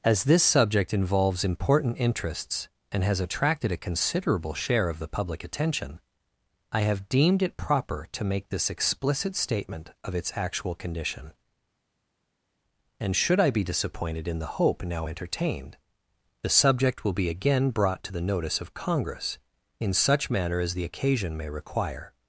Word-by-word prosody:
As 110 -4 +4
this 165 +4 +7
subject 105 -3 +5
involves 95 -1 +1
important 120 - +1
interests 120 -9 -2 0.2
and 100 -2 -1
has 100 0 +1
attracted 125 - 0
a 90 - -5
considerable 85 -1 0
share - - +1
of 80 - -6
the 80 0 -7
public 85 -1 -5
attention, 145 - -3 0.7
I 110 - 0
have 105 -2 -1
deemed 170 - +4
it 180 - -3
proper 145 -3 -2
to - - -4
make 100 0 -3
this - - 0
explicit 145 +8 0
statement 90 - -2
of 95 - -6
its 90 0 -3
actual 90 0 -3
condition, 85 -2 -6 1.7
and 95 -1 -2
should 180 +3 +4
I 185 - +6
be 110 -5 0
disappointed 80 -2 -3
in 85 -1 -3
the 80 -1 -5
hope - - +2
now 85 -2 -4
entertained 85 +2 -5 0.6
the - - -3
subject 130 -3 +6
will 100 - +1
be 90 -1 -1
again 130 +10 +1
brought 100 -6 0
to - - -8
the 85 -2 -5
notice 90 -4 -1
of - - -12
Congress - - -3 0.4
in 100 -5 -2
such 140 +9 +5
manner 90 -2 -1
as 90 0 -1
the 90 -1 -4
occasion 100 -7 -1
may 75 -1 -7
require. 75 0 -6
95 Hz, 160 wpm, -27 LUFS, 85-125 Hz, 1.7 s, this